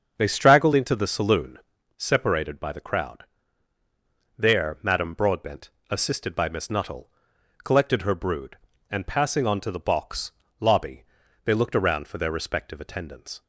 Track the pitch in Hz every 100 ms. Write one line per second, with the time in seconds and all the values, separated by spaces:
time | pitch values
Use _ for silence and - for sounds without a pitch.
0 | _ - 107 - 135 143 160 143 127 110
1 | 101 - 104 98 65 - _ _ _ _
2 | - 139 113 82 78 73 76 73 - 98
3 | 65 - - _ _ _ _ _ _ _
4 | _ _ _ - 110 107 78 78 101 90
5 | 85 82 104 90 - 73 - _ _ 101
6 | - - - 85 82 82 - 107 - 64
7 | - _ _ _ _ _ - 135 139 117
8 | 92 90 92 78 67 - _ _ _ 101
9 | - 147 143 151 120 101 110 87 - 80
10 | - - - _ _ _ 110 101 73 64
11 | _ _ _ _ - 110 117 110 92 76
12 | 73 87 82 80 - 82 - 73 76 95
13 | 80 64 - -